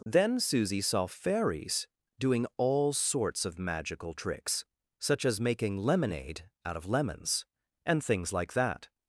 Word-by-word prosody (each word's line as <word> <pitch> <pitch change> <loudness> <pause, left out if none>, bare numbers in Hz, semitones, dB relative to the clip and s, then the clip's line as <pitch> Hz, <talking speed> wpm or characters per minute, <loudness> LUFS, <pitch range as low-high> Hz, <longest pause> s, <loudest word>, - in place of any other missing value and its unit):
Then 200 - +4
Susie 105 - +2
saw 95 -2 +2
fairies - - -1 0.3
doing 125 -2 +2
all 140 +3 +3
sorts - - +2
of - - -6
magical 85 -2 -5
tricks, - - -2 0.4
such 145 -1 +2
as 120 -5 +2
making 115 -4 0
lemonade 90 - -1 0.2
out 85 -1 -4
of 85 - -9
lemons, - - 0 0.4
and 160 -4 +3
things 90 -3 0
like 90 -1 -2
that. 125 -5 0
110 Hz, 140 wpm, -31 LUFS, 90-130 Hz, 0.4 s, Then